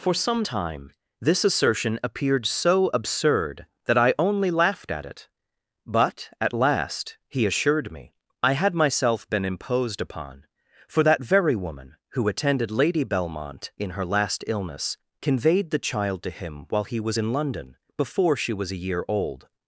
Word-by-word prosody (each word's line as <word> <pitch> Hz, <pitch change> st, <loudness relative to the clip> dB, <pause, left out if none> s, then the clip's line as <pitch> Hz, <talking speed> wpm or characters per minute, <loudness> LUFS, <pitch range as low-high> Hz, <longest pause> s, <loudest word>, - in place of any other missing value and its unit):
For 180 Hz, -1 st, +1 dB
some 230 Hz, +5 st, +1 dB
time 80 Hz, -, -5 dB, 0.3 s
this 165 Hz, +9 st, +3 dB
assertion 115 Hz, -, +3 dB
appeared 135 Hz, 0 st, 0 dB
so 185 Hz, -, +4 dB
absurd, 115 Hz, -2 st, 0 dB, 0.2 s
that 120 Hz, 0 st, +5 dB
I 120 Hz, +1 st, +6 dB
only 190 Hz, +2 st, +2 dB
laughed 170 Hz, +4 st, +2 dB
at -, -, -6 dB
it: -, -, -15 dB, 0.6 s
but, -, -, +1 dB
at -, -, 0 dB
last, 450 Hz, 0 st, 0 dB
he 125 Hz, -6 st, 0 dB
assured 145 Hz, -, +1 dB
me, 70 Hz, -6 st, -17 dB, 0.3 s
I 135 Hz, -, +4 dB
had 185 Hz, +6 st, +1 dB
myself 130 Hz, -8 st, +2 dB
been 105 Hz, -3 st, 0 dB
imposed 115 Hz, +4 st, -2 dB
upon; 70 Hz, -3 st, -9 dB, 0.4 s
for 155 Hz, -, +2 dB
that 155 Hz, -4 st, +4 dB
very 170 Hz, -, +4 dB
woman 70 Hz, -8 st, -9 dB
who -, -, 0 dB
attended 135 Hz, -6 st, 0 dB
Lady 150 Hz, +7 st, +2 dB
Belmont 80 Hz, -, -5 dB
in 100 Hz, -2 st, -6 dB
her 95 Hz, -, -1 dB
last 105 Hz, +3 st, 0 dB
illness, 95 Hz, -9 st, -3 dB, 0.2 s
conveyed 155 Hz, -, +2 dB
the 150 Hz, -, -1 dB
child 100 Hz, -3 st, -2 dB
to 90 Hz, -3 st, -6 dB
him 75 Hz, -6 st, -10 dB
while 105 Hz, 0 st, 0 dB
he 115 Hz, +3 st, -5 dB
was 110 Hz, +1 st, -2 dB
in 110 Hz, 0 st, -1 dB
London, 130 Hz, -, -4 dB, 0.2 s
before 175 Hz, -6 st, +1 dB
she 120 Hz, -, -2 dB
was 100 Hz, -3 st, -4 dB
a 90 Hz, -2 st, -7 dB
year 90 Hz, -1 st, -3 dB
old. 100 Hz, -11 st, -3 dB
115 Hz, 165 wpm, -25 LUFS, 95-155 Hz, 0.6 s, I